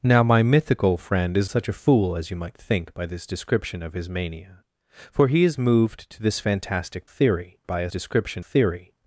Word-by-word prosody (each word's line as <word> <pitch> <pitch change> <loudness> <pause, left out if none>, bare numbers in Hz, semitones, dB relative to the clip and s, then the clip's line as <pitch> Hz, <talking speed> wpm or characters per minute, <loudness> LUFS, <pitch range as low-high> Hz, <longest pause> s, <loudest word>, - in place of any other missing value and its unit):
Now, 120 -2 +7
my 115 -1 +6
mythical 125 - +3
friend 90 0 -1
is 100 0 +2
such 120 - -2
a - - -2
fool 105 - +3
as 80 0 -6
you 90 - -7
might 85 0 -9
think 90 -6 -3
by 90 -1 -7
this 85 0 -10
description 90 - -3
of 80 -1 -10
his 90 -1 -7
mania, 90 +1 -8 0.5
for 140 -1 +5
he 165 +6 +4
is 165 -5 +3
moved 115 -3 +1
to 110 - -18
this 110 -1 +1
fantastic 95 -3 -4
theory 90 - -1
by 90 -2 -5
a 90 - -4
description 90 0 -3
theory. 90 -4 -1
95 Hz, 200 wpm, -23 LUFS, 90-120 Hz, 0.5 s, Now